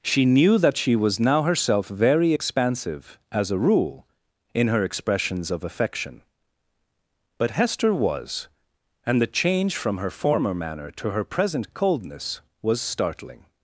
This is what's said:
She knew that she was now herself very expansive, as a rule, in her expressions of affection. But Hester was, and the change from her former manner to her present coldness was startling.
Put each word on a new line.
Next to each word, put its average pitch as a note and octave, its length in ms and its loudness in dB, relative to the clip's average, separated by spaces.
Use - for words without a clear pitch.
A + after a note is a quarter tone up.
She C3+ 220 2
knew D3 320 6
that E3 200 4
she A#2+ 180 2
was G#2+ 240 2
now C3+ 240 2
herself B2 440 0
very C#3 460 2
expansive, B2 880 -4
as G2+ 200 -2
a G2 60 0
rule, C3+ 500 0
in A#2+ 140 2
her A2 160 2
expressions F#2 680 -2
of F2 120 -4
affection. E2+ 580 -6
But A#2 140 0
Hester A3 420 0
was, E2 540 -2
and B2 160 2
the A#2 60 2
change F#3 480 -2
from G2+ 220 -2
her F#2+ 120 -4
former D3 440 0
manner D#2+ 380 -8
to - 180 -8
her G2+ 140 -4
present D#3+ 500 -4
coldness G#2+ 680 -4
was A2 200 0
startling. C#2 640 -6